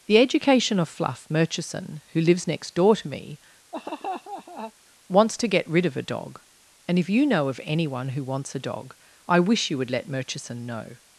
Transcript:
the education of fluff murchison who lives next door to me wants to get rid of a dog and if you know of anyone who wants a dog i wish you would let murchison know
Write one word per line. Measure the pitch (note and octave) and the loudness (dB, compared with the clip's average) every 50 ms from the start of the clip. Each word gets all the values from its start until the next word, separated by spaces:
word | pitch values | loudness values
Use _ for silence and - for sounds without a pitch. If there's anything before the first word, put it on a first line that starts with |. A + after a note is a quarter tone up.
| _ | _
the | - G#3 | 6 6
education | G#3+ C4 B3+ - D4 - C#4 C4 B3+ - - A3 F#3 | 6 6 6 2 0 4 4 4 4 4 2 2 0
of | E3 - | 0 0
fluff | - - E3+ - A#2+ - - _ | -2 -4 -4 -4 -4 -8 -8 _
murchison | D#3 D#3+ E3 - - - - - - - F#3+ - D3+ D3+ _ _ - | 2 2 2 2 0 -8 -8 -8 -8 -10 -10 -10 -14 -16 _ _ -2
who | E3 | 2
lives | E3 E3 F3 F3+ - | 4 4 4 4 2
next | F3+ D3+ - - - _ | -4 -4 -6 -8 -6 _
door | E3+ F3 G#3 A3 | 4 6 6 6
to | - - | 4 0
me | D3+ - - - C3+ D3+ - _ - - _ _ _ - D#4+ - - E4 - - G4+ F#4 - _ G4+ G4+ E4 - - F4 C#4 A3 A3 _ _ _ _ _ _ _ _ | -8 -10 -10 -12 -14 -16 -16 _ -20 -20 _ _ _ -14 -12 -10 -10 -12 -8 -8 -8 -8 -8 _ -14 -14 -14 -14 -16 -14 -14 -14 -14 _ _ _ _ _ _ _ _
wants | F#3 G3 A3 G#3+ - - | 4 4 4 4 0 -4
to | B3+ G#3+ | -2 0
get | F#3 E3+ - E3 | 0 0 0 2
rid | D#3 F3 F3+ | 0 2 2
of | D#3+ C3 | 2 -4
a | C3+ | -4
dog | A#2+ - A#2 A2+ - C3+ C3 - _ _ _ _ _ _ _ _ _ - | -8 -6 -8 -8 -8 -10 -16 -20 _ _ _ _ _ _ _ _ _ 0
and | F3 F3+ | 0 0
if | E3+ - | 0 2
you | G3+ A#3+ D4 | 2 2 2
know | D4 A3+ D#3+ C#3+ C3+ | 2 2 2 0 -2
of | B2+ - - | -4 -6 -6
anyone | D3+ D3+ E3 E3+ D3 C3+ B2 B2+ C3+ | -4 -2 -2 -2 -2 -4 -6 -6 -6
who | B2 C#3+ | -6 -6
wants | C3+ B2+ C3+ C3+ C3+ - - | -6 -4 -6 -6 -6 -6 -10
a | C#3 | -8
dog | A#2+ B2 A#2 A2+ - C3 - _ _ _ _ _ _ | -6 -6 -8 -8 -12 -16 -20 _ _ _ _ _ _
i | - F3 F3 | 2 4 4
wish | F3 G3 A#3+ G#3 - - | 4 4 2 0 0 -4
you | D#3+ C3 | -4 -4
would | C3 A#2 | -2 -2
let | B2+ A#2+ - | -4 -4 -4
murchison | - C3+ C3 B2+ - - C#3+ - - B2+ A#2+ A#2+ | -4 -6 -6 -6 -8 -10 -12 -12 -12 -12 -10 -10
know | B2 A#2 A2 A2 - A#2+ - _ _ _ | -8 -8 -10 -10 -12 -18 -20 _ _ _